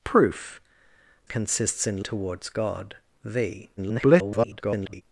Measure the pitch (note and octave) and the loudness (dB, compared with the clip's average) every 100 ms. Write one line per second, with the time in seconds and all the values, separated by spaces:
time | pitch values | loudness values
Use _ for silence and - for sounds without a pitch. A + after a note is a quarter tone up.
0 | - A#3+ A2+ - - - _ _ _ _ | 6 6 6 0 -14 -20 _ _ _ _
1 | _ _ _ A#2 G#2 - G#2+ - A2+ G2 | _ _ _ -6 -4 -2 -2 -2 -4 -4
2 | G2+ G#2+ F#2+ F2+ - - G#2+ F#2 G2+ - | -6 -6 -6 -8 -8 -4 -4 -6 -12 -18
3 | _ _ A2 A#2 G2+ E2+ - - F#2+ A2+ | _ _ -8 -4 -4 -6 -16 -8 -4 2
4 | C3+ E3+ G3 G#3 A#2 - G#2 G#2 G2 F#2+ | 8 8 6 0 -2 -2 -4 -2 -4 -12
5 | _ | _